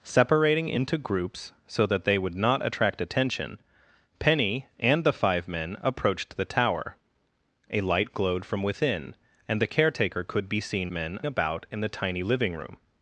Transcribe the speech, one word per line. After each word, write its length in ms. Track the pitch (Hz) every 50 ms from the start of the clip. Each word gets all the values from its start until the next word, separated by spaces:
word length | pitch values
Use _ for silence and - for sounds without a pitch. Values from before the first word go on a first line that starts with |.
| _
Separating 640 | - - 131 123 - 156 156 156 151 151 160 165
into 300 | 160 - 120 131 - -
groups 560 | 156 135 - 101 92 90 92 - - - - _ _ _
so 180 | - - - 110
that 200 | 98 104 92 -
they 120 | 104 101
would 180 | 98 92 92 87
not 300 | 92 104 117 131 139 -
attract 360 | 107 - - 113 101 - -
attention, 580 | 90 - - 131 131 127 - - 73 55 107 - _ _ _ _ _ _ _ _ _ _ _ _
Penny 480 | - 151 160 151 120 98 104 135 - _ _ -
and 240 | - 117 143 165 156
the 100 | 156 127
five 340 | - - 98 90 87 85
men 300 | - 87 82 80 82 98 -
approached 560 | - 135 127 - - 104 95 - - _ -
the 80 | - 95
Tower. 500 | - - 123 123 113 90 - - - - _ _ _ _ _ _ _ _ _ _ _ _ _ _ _
A 120 | - 107
light 320 | 98 92 87 90 104 - -
glowed 320 | - 98 92 90 90 90
from 180 | - - 101 98
within, 520 | 101 101 - 151 139 104 82 69 - - _ _ _ _ _ _
and 140 | - 110 107
the 60 | 113
caretaker 560 | - - - 156 160 - - 110 92 - 92 87
could 260 | - - 101 98 98
be 100 | 107 104
seen 320 | 104 - - 98 90 87
men 300 | 90 85 80 80 90 107 -
about 400 | 147 123 107 82 78 82 85 - _
in 80 | - 107
the 80 | 107
tiny 360 | 107 - - 101 92 90 90 90
living 300 | 101 123 127 123 92 85
room. 240 | 80 65 - - _ _ _ _ _